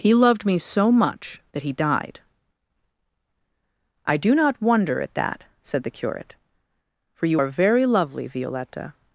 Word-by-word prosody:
He 220 +2 +5
loved 240 -3 +5
me 190 -3 +2
so 200 +6 +1
much 240 -1 0
that 145 - -7
he 140 0 -4
died.' 150 +2 -2 1.9
'I 145 +1 +2
do 210 - +3
not 290 -3 +2
wonder 215 - +2
at - - -7
that,' - - -4 0.2
said - - -4
the - - -7
curate, - - -8 0.8
'for 165 - -3
you 160 -3 +2
are 135 - +2
very 205 - +3
lovely, 185 - 0
Violetta.' 130 0 -8
195 Hz, 150 wpm, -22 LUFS, 145-235 Hz, 1.9 s, He